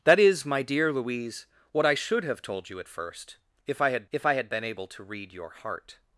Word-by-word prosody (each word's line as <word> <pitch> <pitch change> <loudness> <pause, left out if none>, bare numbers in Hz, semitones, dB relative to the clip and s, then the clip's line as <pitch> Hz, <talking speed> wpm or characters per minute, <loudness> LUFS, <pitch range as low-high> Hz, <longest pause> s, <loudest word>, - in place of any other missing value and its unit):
That 160 +4 +9
is, 195 -5 +7
my 140 -1 0
dear 150 +4 +2
Louise, 120 -4 -5 0.3
what 155 0 +2
I 150 - +7
should 225 - 0
have - - -4
told 95 -2 -8
you 95 -2 -11
at - - -11
first, 85 +1 -11 0.3
if 145 - -4
I 140 -1 +5
had 120 -5 -3
if 150 0 -4
I 145 - +5
had 130 -4 -3
been 110 0 -2
able 105 -4 -7
to - - -15
read 100 -2 -12
your 90 - -12
heart." - - -11
130 Hz, 245 wpm, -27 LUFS, 105-150 Hz, 0.3 s, That